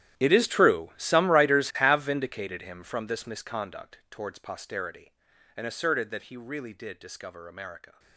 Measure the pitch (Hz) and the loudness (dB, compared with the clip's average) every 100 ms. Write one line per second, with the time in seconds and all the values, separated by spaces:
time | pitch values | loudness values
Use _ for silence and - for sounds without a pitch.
0 | _ _ 139 220 - - 170 85 82 - | _ _ 6 6 4 6 6 6 -6 -12
1 | - 165 185 160 147 143 135 - 135 147 | 2 4 6 6 6 4 2 2 4 4
2 | 139 143 131 - 98 92 95 90 87 120 | 2 -4 -4 -6 -8 -10 -12 -14 -8 -6
3 | 110 113 - 107 - 113 101 82 - - | -4 -8 -8 -12 -8 -8 -6 -10 -16 -20
4 | _ - 101 - - 92 - 104 90 73 | _ -10 -10 -10 -12 -12 -8 -8 -8 -12
5 | - _ _ _ _ - 113 - 165 139 | -20 _ _ _ _ -10 -10 -4 -2 0
6 | 107 104 - 123 117 147 120 98 110 90 | -2 -8 -10 -14 -10 -10 -10 -12 -14 -12
7 | 90 - 92 87 85 90 95 85 - _ | -16 -14 -14 -14 -16 -14 -14 -14 -20 _
8 | _ | _